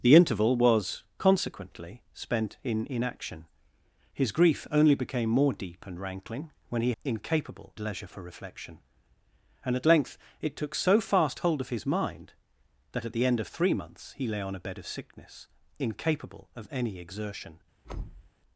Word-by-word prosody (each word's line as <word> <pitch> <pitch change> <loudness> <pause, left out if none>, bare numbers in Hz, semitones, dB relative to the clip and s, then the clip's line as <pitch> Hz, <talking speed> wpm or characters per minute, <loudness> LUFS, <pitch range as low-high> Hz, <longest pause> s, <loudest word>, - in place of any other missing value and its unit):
The 125 +4 +10
interval 120 - +7
was, 115 -5 +3 0.2
consequently, 100 - 0
spent 110 -3 -3
in 110 -4 -1
inaction; 120 - -4 0.7
his 130 -6 0
grief 165 +1 +4
only 150 -1 +7
became 125 -3 -2
more 135 +4 +4
deep 90 -2 -10
and 90 -3 -9
rankling, 95 - -7 0.2
when 120 -1 -1
he 125 +1 +2
incapable 145 +5 -3
leisure 105 -2 -5
for 95 - -13
reflection; 90 0 -12 0.8
and 125 - 0
at 125 - -3
length 160 -3 +5 0.2
it 150 -2 -3
took 150 0 -5
so 190 +7 +5
fast 185 - +2
hold 165 -5 +1
of 125 - -5
his 120 -4 -4
mind, - - -2 0.6
that 125 -2 -4
at 115 - -6
the 120 +2 +2
end 125 -2 +3
of 110 - -3
three - - +1
months - - -10
he 130 - -3
lay 105 -2 -2
on 95 0 -5
a 95 - -10
bed - - -8
of - - -13
sickness, - - -11 0.3
incapable 150 +7 -3
of 115 -4 -11
any 120 -7 -3
exertion. 95 -2 -9
120 Hz, 160 wpm, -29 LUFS, 105-145 Hz, 0.8 s, The